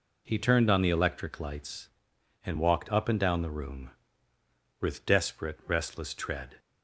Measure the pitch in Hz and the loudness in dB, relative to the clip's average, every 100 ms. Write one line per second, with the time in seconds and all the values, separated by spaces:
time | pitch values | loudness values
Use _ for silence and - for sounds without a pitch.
0 | _ _ - 110 - 123 110 98 92 85 | _ _ -4 0 4 4 6 4 4 4
1 | 87 - 82 - 76 73 - - - _ | 2 0 -10 -8 -8 -8 -10 -16 -18 _
2 | _ _ _ _ 92 76 85 82 - 107 | _ _ _ _ -6 0 2 2 2 -2
3 | - 110 95 85 82 76 69 67 64 _ | 0 0 0 0 -2 -6 -8 -10 -14 _
4 | _ _ _ _ _ _ _ _ 85 73 | _ _ _ _ _ _ _ _ -4 -4
5 | - 98 - - 78 76 - 85 - - | 2 2 2 -8 -10 -10 -2 -2 -2 -10
6 | 76 - - 71 67 - _ _ | -10 -8 -8 -8 -10 -20 _ _